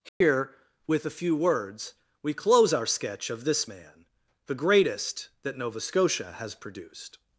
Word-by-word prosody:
Here, 135 -3 +2 0.4
with 155 -1 0
a - - -2
few 160 +2 -2
words, 110 - -1 0.3
we 150 +1 -3
close 455 - +5
our - - +1
sketch - - -2
of 115 +1 -8
this 155 -1 +1
man, 85 -2 -19 0.4
the 140 - -4
greatest 195 +8 +2
that 140 -1 -5
Nova 120 -3 -6
Scotia 185 +6 0
has - - -9
produced. 385 +2 -15
150 Hz, 155 wpm, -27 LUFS, 120-180 Hz, 0.4 s, close